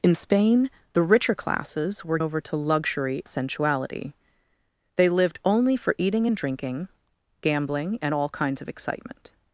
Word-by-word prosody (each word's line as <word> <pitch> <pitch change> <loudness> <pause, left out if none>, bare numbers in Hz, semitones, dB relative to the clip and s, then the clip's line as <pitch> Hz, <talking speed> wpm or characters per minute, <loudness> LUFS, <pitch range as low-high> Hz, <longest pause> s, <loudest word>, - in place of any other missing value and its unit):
In 175 -1 +6
Spain 225 +9 +4 0.2
the 170 - +4
richer 220 +5 +5
classes 170 +4 -4
were 165 0 0
over 160 0 -2
to 160 -1 -6
luxury 150 -3 -1
sensuality; 135 0 -2 0.8
they 180 0 +6
lived 180 -1 +2
only 245 +7 +4
for 240 - 0
eating 210 +6 +1
and 230 -2 +2
drinking, 135 +3 -5 0.5
gambling 145 +7 -1
and 145 - 0
all 145 -1 0
kinds 140 -3 -3
of - - -11
excitement. - - -8
160 Hz, 145 wpm, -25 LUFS, 145-200 Hz, 0.8 s, In